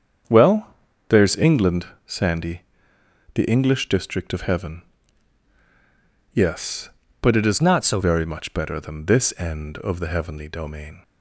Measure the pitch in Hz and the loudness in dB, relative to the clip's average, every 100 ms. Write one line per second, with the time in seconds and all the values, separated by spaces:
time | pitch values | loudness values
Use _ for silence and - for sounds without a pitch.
0 | _ _ _ 113 151 214 - _ _ _ | _ _ _ 6 8 4 -4 _ _ _
1 | _ 110 98 - 160 147 92 87 - - | _ 6 6 4 4 4 2 0 -6 -20
2 | _ - 92 82 82 85 _ _ _ _ | _ -4 -2 -2 -6 -10 _ _ _ _
3 | _ _ _ - - 120 131 131 - 95 | _ _ _ -4 0 2 2 0 0 -2
4 | - 95 - 92 - 87 82 85 _ _ | -2 -8 -6 -8 -2 -4 -4 -14 _ _
5 | _ _ _ _ _ _ _ _ _ _ | _ _ _ _ _ _ _ _ _ _
6 | _ _ _ - 90 - - - - _ | _ _ _ 0 0 -2 -12 -12 -16 _
7 | _ _ 123 113 107 98 170 175 - 104 | _ _ 0 2 0 2 2 2 0 -2
8 | 90 82 80 78 - - 78 78 76 78 | 0 0 -2 -8 -8 -8 -6 -8 -10 -10
9 | 78 123 - - 87 78 76 76 104 87 | 0 2 0 -6 -8 -6 -10 -8 -8 -6
10 | 82 85 82 76 76 82 76 76 76 85 | -4 -4 -6 -12 -12 -10 -10 -12 -16 -20
11 | _ _ | _ _